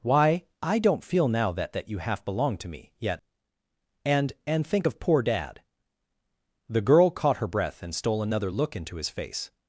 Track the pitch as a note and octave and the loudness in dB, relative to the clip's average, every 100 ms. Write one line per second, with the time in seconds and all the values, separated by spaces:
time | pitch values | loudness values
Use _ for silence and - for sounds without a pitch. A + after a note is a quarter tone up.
0 | A#2 C#3+ D3+ F3 _ _ D#3+ A3 G#3 D3+ | 2 4 4 2 _ _ -2 2 2 0
1 | - F3+ C#3 A2+ G#2 F2 E2 F#2+ - G2+ | 0 0 2 2 0 0 -4 -6 -6 -6
2 | E2+ G2+ - G2 C#3 G#2+ F2 D2 - _ | -4 -4 -4 -2 -2 -4 -8 -12 -16 _
3 | G#2+ E2+ _ _ _ _ _ _ _ _ | -6 -6 _ _ _ _ _ _ _ _
4 | C#3 C#3+ C#3 - - D#3 D3+ G3+ D#3+ - | -2 0 0 -6 -4 -4 0 0 -2 -4
5 | - D3+ A#2+ G#2 C2+ - _ _ _ _ | 2 2 2 -2 -4 -14 _ _ _ _
6 | _ _ _ _ _ _ - A2+ G#2 D#3 | _ _ _ _ _ _ -4 -2 6 6
7 | F3+ F3+ D3 C3 G2+ G#2 E2 - F2 - | 6 2 0 0 -2 -2 -4 -6 -10 -6
8 | A#2 G#2+ G#2+ G#2+ G2 G2 D3 F#2+ E2 E2+ | -2 -2 0 -2 -2 -2 -4 -6 -10 -8
9 | D2+ - D#2 - - _ | -8 -8 -10 -10 -12 _